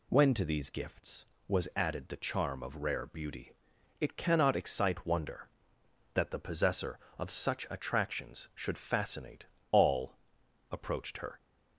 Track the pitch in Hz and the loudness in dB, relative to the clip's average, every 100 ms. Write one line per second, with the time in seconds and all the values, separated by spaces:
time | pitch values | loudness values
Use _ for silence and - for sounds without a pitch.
0 | _ 139 139 110 80 76 69 73 69 - | _ 6 6 4 2 0 -2 -6 -8 -10
1 | - - - _ - 95 85 95 87 76 | -10 -10 -12 _ 0 0 2 0 0 -2
2 | 67 - - 98 78 67 64 71 73 67 | -8 -8 -4 0 0 -2 -8 -4 -2 -2
3 | 60 82 76 60 60 - _ _ _ _ | -4 -6 -6 -8 -14 -20 _ _ _ _
4 | 147 - - 165 139 95 - - 98 87 | -4 -2 2 4 4 2 -2 0 2 0
5 | 85 85 73 - - _ _ _ _ _ | 0 0 0 -10 -16 _ _ _ _ _
6 | _ - 85 - - 82 92 - 69 62 | _ -2 0 -4 -6 2 2 2 -6 -8
7 | - - 98 - - 131 - 95 - 117 | -16 -8 -4 0 0 -2 -6 -8 0 0
8 | 98 - 58 - - - - 87 - 110 | 0 -4 -10 -14 -14 -6 -4 -4 -2 -2
9 | 101 - 60 57 - _ _ 107 78 67 | 0 -6 -8 -16 -20 _ _ 6 6 4
10 | 65 - _ _ _ _ _ 87 - 76 | -4 -12 _ _ _ _ _ -10 -2 -4
11 | - - - - _ _ _ | -4 -10 -10 -12 _ _ _